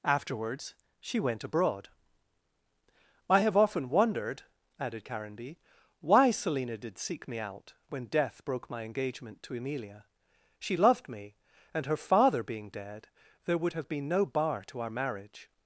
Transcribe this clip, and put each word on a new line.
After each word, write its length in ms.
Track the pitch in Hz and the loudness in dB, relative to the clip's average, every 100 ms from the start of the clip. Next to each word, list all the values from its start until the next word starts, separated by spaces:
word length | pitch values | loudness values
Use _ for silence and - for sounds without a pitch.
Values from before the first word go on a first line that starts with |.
Afterwards 720 | 165 143 - 117 113 135 - _ _ _ | 2 0 0 -4 -4 -6 -10 _ _ _
she 200 | - 233 | -4 0
went 240 | 139 113 | 0 -2
abroad. 460 | - 156 180 98 - _ _ _ _ _ _ _ _ _ _ _ _ _ - | -2 0 0 -2 -12 _ _ _ _ _ _ _ _ _ _ _ _ _ 4
I 120 | 196 | 6
have 140 | 220 | 6
often 340 | 190 214 175 127 | 6 4 2 2
wondered," 540 | 151 226 139 107 135 - _ _ - | 4 4 0 -6 -8 -14 _ _ -8
added 260 | 131 110 | -8 -8
Caranby, 540 | - 113 107 104 123 170 _ _ _ _ | -8 -8 -8 -10 -14 -14 _ _ _ _
"why 300 | 151 214 269 | 4 6 6
Selina 460 | - 175 143 123 113 | 2 -2 -2 -2 -6
did 200 | 117 92 | -8 -10
seek 300 | - 175 - | -8 -8 -8
me 100 | 117 | -8
out 360 | 107 95 - _ _ | -8 -10 -18 _ _
when 160 | 135 | -8
death 360 | 117 156 127 - | 0 0 0 -4
broke 260 | - 127 - | -6 -6 -4
my 120 | 120 | -8
engagement 600 | 110 113 131 - 117 - | -6 -4 -4 -6 -14 -14
to 120 | - | -10
Emilia. 500 | 123 131 147 104 107 _ _ _ _ _ _ | -6 -6 -6 -8 -16 _ _ _ _ _ _
She 180 | - 175 | -4 6
loved 320 | 208 247 - | 6 6 -2
me, 260 | 110 104 _ _ _ _ | -12 -12 _ _ _ _
and 140 | 160 139 | -6 -2
her 100 | 151 | -4
father 460 | - 190 262 143 | 4 6 6 4
being 260 | 113 110 104 | -4 -8 -8
dead, 400 | 104 101 107 - _ _ _ | -10 -10 -12 -16 _ _ _
there 120 | - 170 | -4 0
would 160 | 170 | 0
have 160 | 165 143 | -4 -6
been 200 | 143 143 | -4 0
no 160 | 180 | 0
bar 380 | 196 151 156 113 | 2 2 0 -2
to 160 | 95 123 | -6 -6
our 100 | 117 | -6
marriage. 580 | 113 131 101 101 - - _ | -4 -4 -4 -10 -20 -20 _